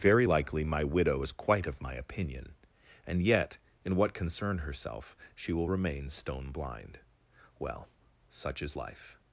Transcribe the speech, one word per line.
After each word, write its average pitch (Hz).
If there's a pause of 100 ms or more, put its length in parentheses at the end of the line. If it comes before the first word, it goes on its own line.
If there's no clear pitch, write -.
Very 113
likely 78
my 76
widow 73
is 67
quite 101
of 71
my 65
opinion, 65 (500)
and 87
yet 104 (240)
in 92
what 98
concern 95
herself 65 (180)
she -
will 82
remain 78
stone 69
blind. 60 (600)
Well, 67 (400)
such -
is 78
life! - (120)